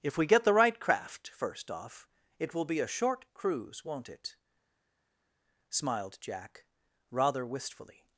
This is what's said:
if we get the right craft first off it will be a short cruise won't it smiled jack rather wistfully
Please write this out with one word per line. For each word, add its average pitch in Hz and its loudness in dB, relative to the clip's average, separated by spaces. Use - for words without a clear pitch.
if 147 -2
we 160 4
get 220 6
the 208 6
right 226 6
craft - 0
first - -6
off 85 -10
it 160 -4
will 165 -2
be 156 -2
a 123 0
short 247 -2
cruise 135 -4
won't 147 -8
it - -14
smiled 110 -4
jack - -12
rather 131 0
wistfully - -10